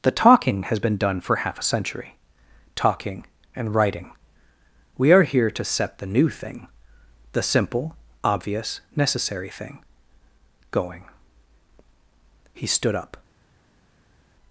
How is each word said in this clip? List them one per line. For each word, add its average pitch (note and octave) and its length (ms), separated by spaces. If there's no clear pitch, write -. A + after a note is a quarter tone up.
The C3+ 80
talking C3 520
has A2 160
been G#2+ 180
done G2 240
for - 160
half - 220
a - 40
century. - 520
Talking G2+ 500
and A2 200
writing. G#2+ 360
We C3+ 140
are F#3 120
here A#2+ 280
to - 120
set - 360
the G2 80
new B2 220
thing, - 380
the A2 100
simple, B2+ 520
obvious, G#2 580
necessary G2+ 540
thing, - 320
going.' F2+ 320
He - 140
stood G#2+ 280
up. - 220